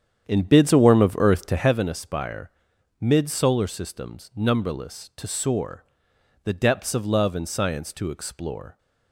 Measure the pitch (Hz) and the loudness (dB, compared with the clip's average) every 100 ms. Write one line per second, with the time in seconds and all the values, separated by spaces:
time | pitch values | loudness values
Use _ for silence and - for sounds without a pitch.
0 | _ _ - 101 92 147 151 151 117 113 | _ _ -2 -2 6 6 6 6 8 8
1 | 101 - 104 92 - 90 135 113 92 82 | 4 4 2 2 0 -2 0 0 -4 -8
2 | - 80 60 55 - _ _ _ _ _ | -10 -8 -8 -12 -16 _ _ _ _ _
3 | 113 151 147 - 135 127 98 - 87 - | 2 2 0 -2 0 0 -2 -6 -12 -12
4 | 60 58 - 101 113 117 90 69 65 - | -14 -14 -16 -4 -2 0 -2 -8 -12 -16
5 | - - - - 139 117 52 50 _ _ | -20 -16 -10 -6 -4 -4 -4 -12 _ _
6 | _ _ _ _ - 92 120 135 - 123 | _ _ _ _ -8 0 0 0 -4 -6
7 | 104 107 104 87 82 - 95 76 76 - | -2 0 0 -2 -8 -4 -4 -4 -10 -8
8 | 90 - - - 85 55 50 _ _ _ | -8 -8 -14 -10 -10 -10 -14 _ _ _
9 | _ | _